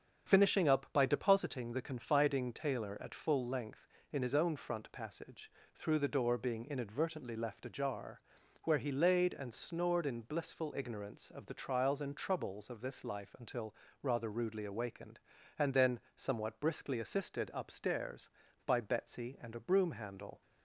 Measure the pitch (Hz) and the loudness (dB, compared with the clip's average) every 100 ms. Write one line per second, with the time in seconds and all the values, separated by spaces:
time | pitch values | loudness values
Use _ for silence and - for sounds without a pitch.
0 | _ _ - 190 196 196 160 135 - 147 | _ _ 4 6 6 4 6 4 4 2
1 | 131 143 - 196 151 127 117 120 - 127 | 4 4 6 4 4 -4 -4 -4 -4 -8
2 | - 143 147 139 123 117 151 127 104 101 | 2 4 4 2 -2 -2 -2 -2 -2 -6
3 | 127 - - 143 123 131 110 110 - - | -8 -6 0 0 0 -4 -4 -12 -20 -20
4 | _ 143 123 143 175 151 - 113 110 - | _ -2 2 2 2 -2 -4 -6 -6 -10
5 | 110 - - 123 - - - - - 151 | -8 -8 -14 -14 -18 -20 -20 -6 0 2
6 | 139 143 120 120 123 113 127 139 107 110 | 2 2 2 2 0 -2 -4 -4 -2 0
7 | 160 156 127 113 113 - 120 98 139 110 | 0 0 -6 -4 -4 -4 -10 -4 -2 -2
8 | 113 113 _ - _ - - 151 135 135 | -8 -14 _ -20 _ -8 0 2 2 4
9 | 175 180 180 - 127 - - 170 175 175 | 4 4 2 0 -8 -8 -6 -2 2 2
10 | 151 120 113 156 - - 156 147 123 107 | 0 -4 -4 -4 -4 -6 -4 -4 -4 -4
11 | 101 - - - 104 - - 127 131 139 | -6 -10 -12 -12 -10 -8 0 2 4 2
12 | 143 135 - 180 113 101 - 113 123 - | -4 -6 -2 0 0 -4 -8 -6 -6 -6
13 | 120 101 101 - 117 127 110 - - _ | -4 -4 -6 -12 -8 -6 -6 -10 -20 _
14 | 139 120 110 107 113 107 104 101 120 - | 0 0 0 -2 -2 -2 -4 -2 -4 -6
15 | 127 117 _ - - - 143 131 127 120 | -16 -16 _ -20 -20 -2 2 6 6 4
16 | _ - - 117 107 - 151 160 - 120 | _ -6 -2 0 -2 0 0 0 -4 -2
17 | 110 196 - - 107 135 - - 185 143 | 0 -2 -2 -4 -4 -4 -8 -4 -2 -2
18 | 110 - - _ _ _ - 123 107 117 | -4 -8 -16 _ _ _ 2 2 2 -2
19 | - - 120 135 117 117 117 196 180 113 | -2 -8 -8 -8 -10 -8 2 4 4 -2
20 | 104 98 101 - _ _ | -8 -6 -10 -10 _ _